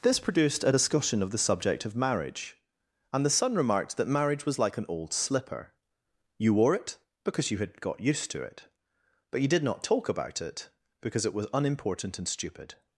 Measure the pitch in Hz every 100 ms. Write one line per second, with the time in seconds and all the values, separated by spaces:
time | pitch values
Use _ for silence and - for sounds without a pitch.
0 | 247 262 - 175 151 - - 135 - 151
1 | - 110 95 104 - 90 98 - 107 107
2 | 131 110 71 - - - _ _ _ _
3 | _ 135 143 - 254 214 123 101 - -
4 | 120 139 147 147 - 127 107 120 104 85
5 | 80 - - 135 - 58 - _ _ _
6 | _ _ _ _ 110 104 120 196 - -
7 | _ _ - - - 101 101 - 95 -
8 | 117 147 - - 64 - - _ _ _
9 | _ _ _ 127 139 170 139 95 - 247
10 | - 87 64 - 80 - - _ _ _
11 | 120 113 104 101 104 135 143 143 101 90
12 | 98 - 90 - 82 - 67 - _